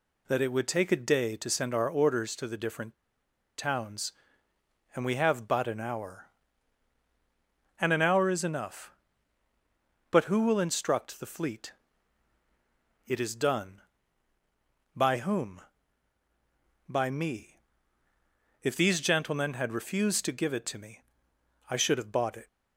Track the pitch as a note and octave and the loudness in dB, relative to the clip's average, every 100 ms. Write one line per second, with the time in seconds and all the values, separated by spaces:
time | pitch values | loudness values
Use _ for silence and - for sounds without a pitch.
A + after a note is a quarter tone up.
0 | _ _ _ C3 C3 B2+ C3 E3+ F#3 D#3+ | _ _ _ 0 2 0 0 0 2 0
1 | A#2+ C#3+ A#2 A2 A#2+ - B2+ A#2+ B2 D#3+ | 2 2 2 -4 -4 -2 0 0 0 4
2 | D3+ B2 A2 - B2 A2 A2+ - A2+ _ | 4 4 -2 -6 -8 -4 -4 -6 -12 _
3 | _ _ _ _ _ - D3 C3+ G#2+ G#2 | _ _ _ _ _ -6 -2 -2 -4 -8
4 | - _ _ _ _ _ _ _ _ - | -8 _ _ _ _ _ _ _ _ -6
5 | B2+ B2 D#3+ C3 G#2+ B2 A#2+ G#2+ A#2 A2+ | -2 2 2 2 0 0 0 -4 -4 -6
6 | G2 F#2+ - _ _ _ _ _ _ _ | -8 -14 -20 _ _ _ _ _ _ _
7 | _ _ _ _ _ _ _ _ E3 D#3+ | _ _ _ _ _ _ _ _ 2 4
8 | E3 F#3+ F#3+ F3+ E3+ D3+ G2+ - - _ | 6 4 4 0 -2 -4 -8 -12 -20 _
9 | _ _ _ _ _ _ _ _ _ _ | _ _ _ _ _ _ _ _ _ _
10 | _ E3+ D#3 G#3 A3+ G#3+ F3 - - C3 | _ 4 6 2 2 2 0 -2 0 -2
11 | - - - - D#3+ G#2+ - _ _ _ | -2 -14 -14 -6 -6 -6 -14 _ _ _
12 | _ _ _ _ _ _ _ _ _ _ | _ _ _ _ _ _ _ _ _ _
13 | - B2 A#2 A2+ C#3+ B2+ F#2+ G2 _ _ | -6 -2 -2 0 0 0 -4 -16 _ _
14 | _ _ _ _ _ _ _ _ _ B2+ | _ _ _ _ _ _ _ _ _ 2
15 | C3 B2+ C#3+ G3+ G#2+ F2+ - _ _ _ | 2 4 0 -2 -4 -12 -20 _ _ _
16 | _ _ _ _ _ _ _ _ - C3+ | _ _ _ _ _ _ _ _ -4 -2
17 | C3 C#3 D#3+ A2+ - _ _ _ _ _ | 0 0 -4 -4 -12 _ _ _ _ _
18 | _ _ _ _ _ _ C3+ - F3+ E3+ | _ _ _ _ _ _ -6 2 2 4
19 | D#3+ D#3+ D3+ D3 C#3+ B2+ B2 A2+ - F#3+ | 2 0 0 -2 -2 -2 -4 -4 -4 -2
20 | G#3 F#3 - B2 D#3+ B2+ - G#2 G#2 A2 | 0 0 -4 -2 -2 -2 -6 -12 -16 -20
21 | _ _ _ _ _ _ - B2 - C3+ | _ _ _ _ _ _ -6 0 2 2
22 | G#2+ B2 A#2 A2+ - _ _ | 2 0 0 -4 -20 _ _